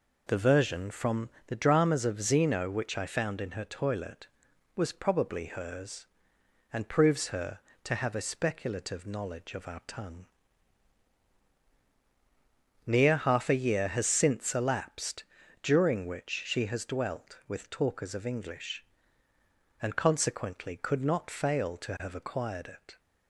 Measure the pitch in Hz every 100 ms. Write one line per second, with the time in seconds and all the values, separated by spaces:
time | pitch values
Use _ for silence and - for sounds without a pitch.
0 | _ _ - 101 117 143 123 85 98 -
1 | 120 113 113 - - 110 143 151 165 151
2 | 120 107 107 143 160 98 92 101 - -
3 | 92 - 107 98 95 110 104 - 139 107
4 | 85 - - _ _ _ _ - 165 -
5 | - 175 117 92 82 - 87 90 95 -
6 | - _ _ _ _ _ _ 113 107 -
7 | 156 139 - 92 90 98 _ _ - 117
8 | 123 107 - - 165 - 127 98 - 90
9 | 95 104 98 85 - 98 90 87 - -
10 | 98 85 92 _ _ _ _ _ _ _
11 | _ _ _ _ _ _ _ _ _ _
12 | _ _ _ _ _ _ _ _ - 120
13 | 139 156 135 123 - 131 127 101 98 98
14 | - - 156 120 - 123 131 127 - -
15 | - - - - - - - 147 180 107
16 | 87 87 - - - 127 107 113 - 131
17 | 113 80 _ - - 101 - - 135 -
18 | 95 101 117 123 90 85 - - _ _
19 | _ _ _ _ _ _ _ _ 110 -
20 | 165 156 - - 101 - - 87 - 139
21 | 135 170 - - 143 147 92 90 - 92
22 | 92 87 - 135 117 90 85 - - -
23 | _ _